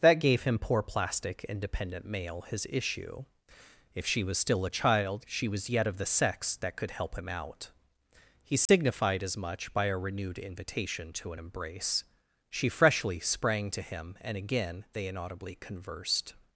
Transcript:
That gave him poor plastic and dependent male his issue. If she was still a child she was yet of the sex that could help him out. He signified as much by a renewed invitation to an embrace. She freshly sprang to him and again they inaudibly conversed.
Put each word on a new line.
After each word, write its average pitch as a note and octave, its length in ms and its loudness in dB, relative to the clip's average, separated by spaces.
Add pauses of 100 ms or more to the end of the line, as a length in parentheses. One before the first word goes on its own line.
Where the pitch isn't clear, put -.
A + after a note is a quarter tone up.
That E3 140 10
gave C#3+ 280 6
him A#2+ 160 4
poor A2+ 220 2
plastic - 640 -2
and G2+ 140 -4
dependent F#2 440 -4
male F2+ 360 -4
his - 280 -6
issue. - 560 -4 (680)
If - 120 -4
she - 180 2
was F#2+ 140 0
still F#2+ 280 2
a - 60 -2
child G#2+ 560 2
she - 200 -4
was G#2 240 -2
yet A2+ 180 2
of F#2+ 100 -2
the F#2 80 -2
sex - 500 0
that - 220 -6
could G2+ 140 -4
help - 260 -6
him F2+ 100 -6
out. F2 440 -8 (720)
He - 140 -2
signified A#2+ 640 4
as F#2+ 160 -4
much F2+ 360 -6
by G2+ 120 2
a F#2+ 120 0
renewed F#2+ 400 -4
invitation F2+ 760 -6
to E2+ 200 -8
an D#2+ 60 -10
embrace. E2+ 680 -6 (460)
She - 180 0
freshly A2 500 4
sprang G#2 520 0
to - 100 -6
him F2+ 400 -10
and G#2+ 160 -6
again G2 560 -2
they G2+ 140 -4
inaudibly F#2 520 -8
conversed. - 760 -6 (180)